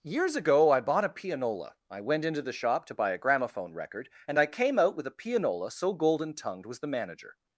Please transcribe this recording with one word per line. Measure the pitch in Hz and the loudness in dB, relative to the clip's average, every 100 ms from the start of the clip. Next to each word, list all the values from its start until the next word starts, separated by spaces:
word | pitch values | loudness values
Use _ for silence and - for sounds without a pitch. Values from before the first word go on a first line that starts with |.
Years | 147 240 370 | -4 -2 -2
ago | 302 156 143 156 | 0 4 6 6
I | 131 | 6
bought | 120 170 | 4 0
a | 208 | 0
pianola. | - 190 143 123 98 71 _ _ | -6 -8 -4 -2 -4 -8 _ _
I | 98 | -10
went | 104 156 | -2 0
into | 156 151 | 0 -4
the | 127 | -6
shop | 113 117 127 - | -2 0 0 -4
to | |
buy | 104 101 | -2 -2
a | 92 | 0
gramophone | 131 139 123 - 87 | 2 2 2 -6 -8
record, | 82 73 101 131 - - | -10 -10 -10 -12 -16 0
and | 143 | 2
I | 151 | 2
came | - 254 254 | 2 2 4
out | 180 | 2
with | - 131 | 2 -8
a | |
pianola | - 226 240 147 87 98 | -10 -4 0 0 -2 -6
so | - 185 | -2 -4
golden | 175 156 156 156 | 2 2 2 -2
tongued | 151 113 92 | -6 -8 -8
was | 101 123 | -12 -10
the | 147 | -4
manager. | 127 95 82 - _ _ | -4 -6 -12 -18 _ _